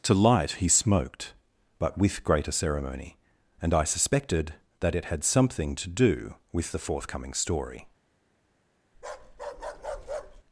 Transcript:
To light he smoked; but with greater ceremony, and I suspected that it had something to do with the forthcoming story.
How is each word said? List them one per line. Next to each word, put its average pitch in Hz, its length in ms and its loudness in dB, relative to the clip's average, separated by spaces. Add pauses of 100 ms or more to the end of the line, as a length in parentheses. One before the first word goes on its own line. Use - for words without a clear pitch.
To 110 120 4
light 101 380 4
he 92 140 -2
smoked; - 640 2 (440)
but - 200 -2
with 98 260 2
greater 76 280 2
ceremony, 69 680 -4 (440)
and 82 120 2
I 78 100 4
suspected 80 720 0 (240)
that - 160 0
it 85 100 -4
had 78 180 -4
something 127 520 2
to 87 140 -8
do 87 460 2 (160)
with 85 200 -2
the 82 80 -6
forthcoming 69 540 -6
story. 65 540 -4 (2750)